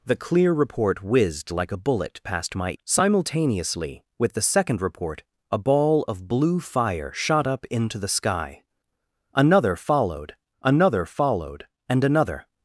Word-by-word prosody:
The 125 - 0
clear 175 +5 +2
report 115 - 0
whizzed 90 - +1
like 90 +1 -4
a 100 - -5
bullet 90 - -3
past - - -5
my. 90 -1 -4
Simultaneously 160 - +1 0.2
with 115 -1 0
the 110 - -4
second 130 - +2
report 95 - -6 0.3
a 110 - +1
ball 145 +6 +3
of 95 -5 -9
blue 155 +9 +1
fire 115 - -3
shot 155 -3 +1
up 135 0 -3
into 115 -2 -2
the 100 -1 -6
sky. 80 -7 -2 0.7
Another 155 +9 +5
followed 90 - -2 0.3
another 150 +9 +4
followed, 95 - -3 0.2
and 130 +2 +2
another. 140 - +1
125 Hz, 140 wpm, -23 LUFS, 95-150 Hz, 0.7 s, Another